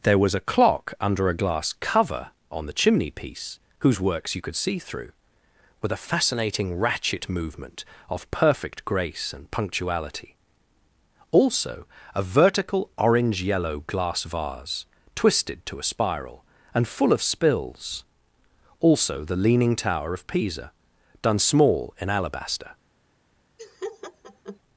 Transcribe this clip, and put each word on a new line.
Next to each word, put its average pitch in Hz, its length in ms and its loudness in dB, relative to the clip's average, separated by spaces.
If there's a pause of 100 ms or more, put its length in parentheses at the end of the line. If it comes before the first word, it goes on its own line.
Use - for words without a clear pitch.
There 101 160 6
was 98 140 4
a 101 60 -2
clock - 600 2
under 98 300 0
a 85 80 -2
glass 82 360 -2
cover - 580 0 (180)
on 76 160 -6
the 76 80 -8
chimney 175 380 2
piece - 480 -12 (200)
whose 127 200 4
works 92 340 -2
you 90 80 -6
could - 140 -8
see 196 240 -4
through, 60 300 -12 (760)
with 104 80 -2
a - 180 -8
fascinating 110 680 -2
ratchet 101 540 -2
movement 82 560 -6 (240)
of - 220 -8
perfect - 520 0
grace 90 480 -4
and 71 200 -16
punctuality. 87 840 -4 (960)
Also - 540 2 (300)
a 101 80 0
vertical 165 760 2
orange 113 460 4
yellow 87 420 -2
glass 90 380 -4
vase, 78 600 -8 (280)
twisted - 540 0
to - 100 -10
a 71 60 -10
spiral, 71 600 -4 (280)
and 120 140 2
full 240 260 2
of 117 80 2
spills. - 840 -2 (760)
Also 143 440 4
the 85 120 -2
leaning 120 400 4
tower 85 400 -2
of - 100 -14
Pisa, 87 460 -4 (500)
done 110 160 4
small 101 640 4
in 95 80 -4
alabaster. 85 640 -4 (2000)